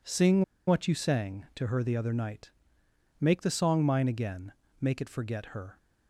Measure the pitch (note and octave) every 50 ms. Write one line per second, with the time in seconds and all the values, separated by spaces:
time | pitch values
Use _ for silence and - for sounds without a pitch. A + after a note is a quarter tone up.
0 | _ - - - F3+ F#3 F#3 F#3+ F#3+ _ _ _ _ F3+ F3+ E3 - - E3 -
1 | - - C#3+ A#2 G#2 G2 F#2+ G2+ - - _ - C3+ G#2+ B2 B2+ A#2+ B2 A#2+ A#2
2 | A2+ A#2 A#2 A#2 A2+ G#2+ G#2 - - - _ _ _ _ _ _ _ _ _ _
3 | _ _ _ _ C#3+ D3+ F3+ - - F#3 - - F3 E3 D#3+ D#3+ D3+ C#3+ C3+ C3+
4 | C3 B2+ A#2 A2+ A#2 G2+ F#2 F2+ F#2 G2+ - _ _ _ _ _ C#3 C3 C3 -
5 | C3+ - - - A#2 G#2+ A#2 G#2 - - - G#2+ F#2 G2 - _ _ _ _ _
6 | _